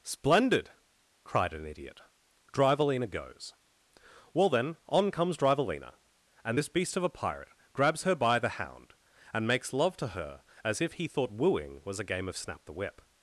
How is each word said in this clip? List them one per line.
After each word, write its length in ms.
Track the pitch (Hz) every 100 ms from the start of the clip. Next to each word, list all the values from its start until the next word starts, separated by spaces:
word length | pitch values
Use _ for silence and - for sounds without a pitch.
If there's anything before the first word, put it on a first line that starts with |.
"Splendid!" 680 | - - 135 175 254 143 - - _ _ _ _
cried 300 | - 117 87
an 120 | 80
Idiot. 360 | 78 76 67 - - _ _ _ _
"Drivelina 560 | - 135 139 147 127 117
goes. 460 | 85 67 - - _ _ _ _ - - - -
Well, 160 | 151 190
then, 280 | 123 135 165 -
on 240 | 165 196
comes 260 | 156 175 160
Drivelina, 580 | 135 139 117 73 64 - _ _ _ _
and 140 | 113 123
this 120 | 147
beast 280 | 175 185 196
of 80 |
a 60 | 180
pirate 380 | - 95 71 67 _ _
grabs 320 | - 143 160
her 100 | 185
by 240 | 165 117 120
the 120 | 117 -
hound 340 | 76 62 62 - _ _ -
and 160 | 113 110
makes 260 | 123 -
love 220 | 131 175 -
to 100 | 123
her 340 | 90 73 69 _ -
as 160 | 110 107
if 140 | 165
he 140 | - 160
thought 240 | - 123
wooing 520 | 104 165 110 71 69
was 160 | 101 98
a 40 |
game 240 | 95 92 95
of 100 | -
snap 280 | - 78 -
the 60 |
whip. 300 | 78 95 - _ _